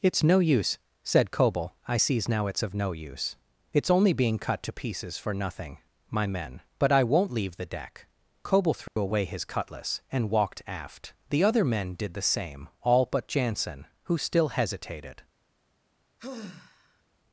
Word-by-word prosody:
"It's 185 -3 +3
no 180 +5 +7
use," 145 - +3 0.2
said - - +4
Coble, 85 0 +1
"I 120 -2 0
sees 115 -1 +2
now 105 -3 +1
it's 100 - -2
of 105 - -3
no 100 -2 -2
use; 75 -4 -6 0.4
it's 145 +5 +3
only 185 +1 +6
being 115 -6 +1
cut - - -3
to - - -6
pieces - - -6
for 105 - -4
nothing, 95 -2 -6 0.3
my 105 -1 0
men; 90 -9 -6 0.2
but 140 0 +4
I 135 -1 +7
won't 155 - +3
leave 95 -6 -3
the 90 - -6
deck." - - -11 0.4
Coble 190 -5 +3
threw 110 - -5
away 100 0 0
his 85 - -5
cutlass, - - -5
and 120 -5 -1
walked 105 -2 +1
aft; - - -10 0.2
the 145 +5 +3
other 215 0 +4
men 100 -6 -1
did 100 -1 -5
the 100 - -7
same, 80 -6 -1
all 125 +1 +5
but 135 - -2
Jansen, 110 - -2 0.2
who 170 -2 0
still 165 -1 +2
hesitated. 90 - -5
110 Hz, 165 wpm, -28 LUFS, 95-140 Hz, 0.4 s, no